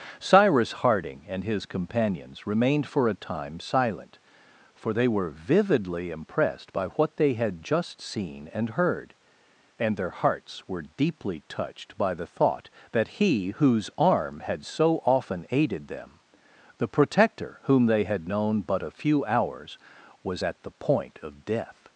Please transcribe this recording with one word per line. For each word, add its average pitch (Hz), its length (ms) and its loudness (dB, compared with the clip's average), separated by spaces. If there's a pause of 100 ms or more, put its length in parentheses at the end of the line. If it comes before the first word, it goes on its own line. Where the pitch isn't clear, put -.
(180)
Cyrus 185 540 6
Harding 78 540 0
and 95 160 -4
his 101 220 -2
companions 90 840 -4
remained 123 400 2
for 127 200 0
a 107 60 2
time 80 460 -8
silent, 104 600 -2 (540)
for - 200 -6
they 120 140 2
were 101 220 0
vividly 90 800 0
impressed - 640 -4
by 95 160 -2
what - 280 -2
they 143 180 2
had 104 280 -4
just - 380 -4
seen 76 540 -8
and 113 160 -2
heard, 117 440 -2 (640)
and 110 180 0
their 90 140 -4
hearts - 580 -4
were 90 140 -6
deeply 101 680 -4
touched - 500 -10
by 95 160 2
the 82 120 -6
thought - 440 0 (220)
that 110 160 2
he 117 420 2
whose 113 480 2
arm 85 440 2
had 80 240 -6
so 160 400 0
often 123 460 0
aided 107 380 0
them, 64 320 -14 (580)
the 120 100 -2
protector - 760 2
whom 131 220 4
they 107 180 4
had 87 240 -4
known 107 340 0
but 92 200 -2
a 78 80 -8
few 151 340 0
hours, 82 540 -2 (440)
was 92 200 -6
at 87 220 -4
the 80 80 -12
point - 520 -2
of 73 220 -14
death. - 380 -6 (120)